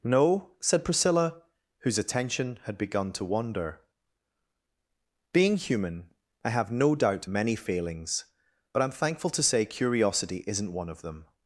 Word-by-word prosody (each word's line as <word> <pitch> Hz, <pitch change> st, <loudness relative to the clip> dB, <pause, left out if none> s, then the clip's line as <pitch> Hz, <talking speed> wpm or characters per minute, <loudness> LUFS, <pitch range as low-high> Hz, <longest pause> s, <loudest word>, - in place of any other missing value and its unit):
"No?" 165 Hz, +10 st, +4 dB
said 170 Hz, -1 st, +3 dB
Priscilla, 170 Hz, -1 st, +3 dB, 0.4 s
whose 120 Hz, -5 st, +1 dB
attention 125 Hz, +1 st, -2 dB
had 105 Hz, -2 st, -8 dB
begun 100 Hz, -2 st, -2 dB
to -, -, -4 dB
wander. 100 Hz, -5 st, -3 dB, 1.5 s
"Being 190 Hz, +4 st, +6 dB
human 90 Hz, -, -3 dB, 0.3 s
I 115 Hz, -, 0 dB
have 115 Hz, -1 st, 0 dB
no 140 Hz, +5 st, +4 dB
doubt 95 Hz, -, +1 dB
many 105 Hz, +4 st, 0 dB
failings, 85 Hz, -5 st, -3 dB, 0.5 s
but 135 Hz, -, +3 dB
I'm 130 Hz, 0 st, +1 dB
thankful 155 Hz, +5 st, -2 dB
to 155 Hz, -1 st, 0 dB
say 110 Hz, -, +5 dB
curiosity 110 Hz, -6 st, 0 dB
isn't 105 Hz, -3 st, -3 dB
one 90 Hz, -1 st, -6 dB
of 80 Hz, -, -13 dB
them." 80 Hz, -1 st, -12 dB
115 Hz, 140 wpm, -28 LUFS, 95-150 Hz, 1.5 s, Being